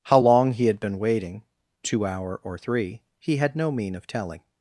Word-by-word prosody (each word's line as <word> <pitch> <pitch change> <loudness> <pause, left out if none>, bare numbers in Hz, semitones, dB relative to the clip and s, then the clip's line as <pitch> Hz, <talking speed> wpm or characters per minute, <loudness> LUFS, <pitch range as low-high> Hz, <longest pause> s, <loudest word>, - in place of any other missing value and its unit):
How 135 0 +7
long 125 +1 +7
he 120 0 +1
had 105 -2 +2
been 100 -2 -4
waiting, 110 -2 -1 0.4
two 105 -4 0
hour 95 0 -6
or 90 -1 -9
three, 115 0 -4 0.2
he 160 -3 -1
had 145 0 +1
no 160 -1 0
mean 105 -8 -4
of 90 - -13
telling. - - -7
115 Hz, 210 wpm, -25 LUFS, 95-125 Hz, 0.4 s, How